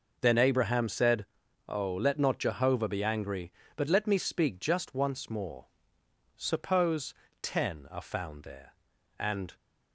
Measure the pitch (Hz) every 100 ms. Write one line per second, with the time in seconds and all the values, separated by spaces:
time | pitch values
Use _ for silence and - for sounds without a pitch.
0 | _ _ 123 117 135 127 107 120 117 -
1 | 120 113 107 _ _ _ - 104 98 92
2 | 123 147 139 131 117 104 131 127 107 98
3 | 104 110 101 98 87 _ - - 147 190
4 | 208 196 - - 151 92 - 175 - 131
5 | 139 131 - 110 92 67 - _ _ _
6 | _ _ _ _ - 156 - 185 175 156
7 | - - _ _ - 170 117 78 71 90
8 | - 98 85 73 73 67 69 _ _ _
9 | _ _ 107 101 90 - _ _ _